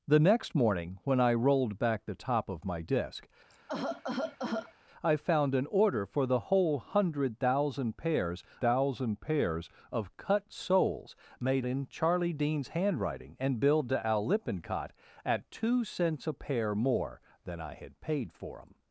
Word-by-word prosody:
The 150 +1 +7
next 205 +6 +4
morning, 95 - +2
when 135 -2 +3
I 120 -1 +5
rolled 130 -3 +3
back 110 -2 0
the - - -6
top - - -1
of - - -7
my 90 -3 -3
desk, 80 - -2 1.8
I 155 -2 +5
found 150 -3 +2
an 135 +2 +1
order 200 - +3
for 130 +8 0
the 125 -1 +2
whole 170 -3 +2
hundred 145 - 0
thousand 135 -2 +1
pairs 90 - -1 0.2
thousand 125 -3 +1
pairs 85 - -1 0.2
of 110 -6 -4
cut 205 +1 0
soles 190 +1 +1 0.2
made 130 0 +1
in 130 +2 -2
Charlie 170 +1 +1
Dean's 150 -2 -1
handwriting 165 - -2
and 135 -2 0
billed 145 +1 +4
to 130 -3 0
Al 110 -2 +1
Lippincott 175 - -2 0.3
at - - -1
two 240 +2 +1
cents 170 -8 -2
a 155 - -1
pair 115 -6 -2
more 120 +5 0 0.2
than 85 -1 -7
I 80 - -7
had - - -15
paid 145 -6 -3
for - - -11
'em. - - -22
135 Hz, 155 wpm, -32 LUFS, 115-155 Hz, 1.8 s, The